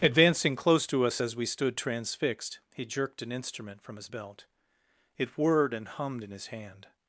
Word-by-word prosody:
Advancing 160 -2 +7
close 165 +4 +4
to 130 -3 +2
us 120 - 0
as 120 -1 -2
we 120 -1 -3
stood 130 +1 -1
transfixed, 115 -5 -3
he 130 - -8
jerked 135 +3 -4
an 120 +1 -8
instrument 110 -5 -9
from 105 -4 -15
his 100 -2 -12
belt. 100 -2 -13 0.7
It 130 - -2
whirred 150 -4 +4
and 110 -1 -7
hummed 135 -5 -7
in 105 -2 -13
his 100 -1 -11
hand. 100 -4 -14
120 Hz, 185 wpm, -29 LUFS, 110-135 Hz, 0.7 s, Advancing